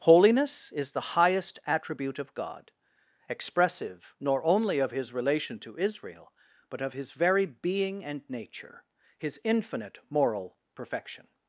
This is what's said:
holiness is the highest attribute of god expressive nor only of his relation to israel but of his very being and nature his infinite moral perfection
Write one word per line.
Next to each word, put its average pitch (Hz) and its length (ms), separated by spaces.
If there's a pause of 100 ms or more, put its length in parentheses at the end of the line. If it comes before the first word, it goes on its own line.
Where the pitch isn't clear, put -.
holiness 220 680
is 143 220
the - 200
highest 180 540
attribute 147 500
of 139 160
god - 380 (580)
expressive 123 920
nor 135 240
only 185 360
of 131 100
his 120 240
relation 127 460
to 113 180
israel 165 560 (380)
but 127 100
of 135 120
his 131 180
very 185 340
being 190 580
and 143 280
nature - 560 (320)
his - 260
infinite 156 560 (100)
moral 113 460 (180)
perfection - 560 (180)